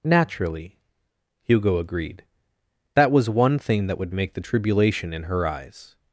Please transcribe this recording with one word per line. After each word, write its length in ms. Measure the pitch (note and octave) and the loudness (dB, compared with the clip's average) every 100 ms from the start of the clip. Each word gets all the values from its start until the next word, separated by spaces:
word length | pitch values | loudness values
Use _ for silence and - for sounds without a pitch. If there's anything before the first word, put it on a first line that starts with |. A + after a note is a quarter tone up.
"Naturally," 760 | D#3 E3+ D#3+ - F2 D#2+ F2 _ _ _ _ _ _ _ | 4 2 2 -2 -4 -4 -12 _ _ _ _ _ _ _
Hugo 340 | - A#2 G2+ F2 | 2 2 4 0
agreed. 460 | E2 E2+ D#2 F2+ _ _ _ _ _ _ _ | -2 -6 -6 -12 _ _ _ _ _ _ _
That 160 | - C#3+ | 2 4
was 180 | C#3 A2+ | 4 2
one 300 | A2 B2+ D3 | 2 2 2
thing 260 | - G#2+ | -2 -2
that 140 | F#2+ F#2 | -2 -4
would 140 | F#2 | -4
make 200 | F#2 F#2+ | -4 -4
the 80 | - | -6
tribulation 760 | - A#2 G#2+ G2+ G#2+ - F2 | -4 -2 0 2 2 0 -8
in 120 | E2 | -8
her 200 | E2+ F2+ | -4 -2
eyes. 520 | E2 C#2+ C2+ - - _ _ | -2 -6 -14 -20 -20 _ _